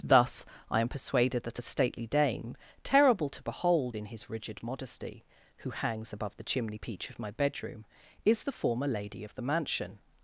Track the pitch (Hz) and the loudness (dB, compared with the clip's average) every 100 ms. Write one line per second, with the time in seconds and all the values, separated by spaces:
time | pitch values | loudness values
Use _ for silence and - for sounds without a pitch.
0 | 139 131 127 - - - - 113 117 131 | 8 6 8 4 2 -14 -4 -2 0 0
1 | - 131 127 123 120 - - - 127 - | 2 4 2 0 -4 -4 -2 2 0 0
2 | 113 147 143 107 113 139 - - - 277 | -2 2 2 0 -8 -12 -18 -14 2 6
3 | 285 208 143 - - - 175 170 127 110 | 6 4 0 -4 -8 0 2 2 0 -4
4 | 104 113 - 110 - 104 117 131 127 - | -6 -8 -6 -6 -6 -8 -8 -6 -4 -4
5 | 101 107 _ _ _ _ 131 - 131 110 | -6 -10 _ _ _ _ -8 -4 -4 -4
6 | 110 113 104 - - 127 113 107 - 98 | -8 -6 -6 -6 -4 -2 -2 -6 -8 -8
7 | - - 110 - 143 - 104 107 - - | -8 -8 -10 -2 -2 -2 -10 -10 -16 -20
8 | - - - 226 - - 135 117 143 107 | -20 -2 2 2 0 -2 -2 0 -2 -2
9 | 104 107 104 - 123 160 156 - 92 110 | -4 -8 -10 -6 -2 -2 -2 -4 -4 -10
10 | _ _ | _ _